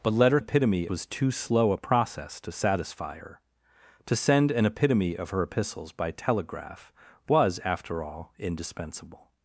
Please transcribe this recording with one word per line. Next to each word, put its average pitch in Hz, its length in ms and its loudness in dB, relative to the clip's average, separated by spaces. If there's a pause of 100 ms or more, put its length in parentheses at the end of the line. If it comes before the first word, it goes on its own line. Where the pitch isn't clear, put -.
But 110 100 2
letter 127 260 6
epitome 110 520 2
was 90 160 -6
too 135 260 -2
slow 113 400 2
a 92 60 2
process 110 640 -2
to - 100 -10
satisfy 80 680 -2
her. - 220 -20 (680)
To 120 80 0
send 143 360 4
an 117 140 4
epitome 104 500 2
of 90 140 -6
her 95 140 0
epistles - 480 -4
by 82 200 -4
telegraph 82 800 -4 (360)
was, 127 320 4
after 85 440 -4
all, 78 340 -12
indispensable. - 920 -10 (140)